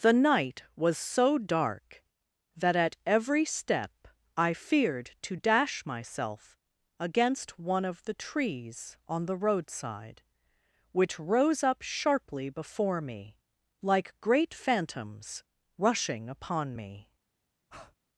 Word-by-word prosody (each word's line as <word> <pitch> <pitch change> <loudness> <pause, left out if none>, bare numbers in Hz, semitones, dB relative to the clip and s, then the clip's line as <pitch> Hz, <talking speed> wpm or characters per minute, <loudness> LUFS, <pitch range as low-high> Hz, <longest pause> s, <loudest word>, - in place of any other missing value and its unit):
The 230 +1 +8
night 250 - +4
was 165 0 +2
so 255 +4 +3
dark 165 - -2 0.5
that 175 +1 +3
at 170 -2 +3
every 270 +9 +4
step - - -1 0.5
I 170 0 +4
feared 160 - +1
to 185 - -5
dash 225 - +3
myself 115 -3 -7 0.4
against 235 +8 +1
one 185 +2 -1
of 180 -2 -6
the 215 - -5
trees 130 - -5
on 165 +1 -3
the 190 +1 -2
roadside, 140 - -3 0.7
which 185 0 +2
rose 260 - +3
up 260 -1 +2
sharply 190 - -1
before 170 - -3
me 105 -6 -12 0.4
like 195 -1 +2
great 270 +9 +3
phantoms 135 - -3 0.4
rushing 115 +2 +1
upon 140 -3 -5
me. 100 0 -14
175 Hz, 110 wpm, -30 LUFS, -, 0.7 s, The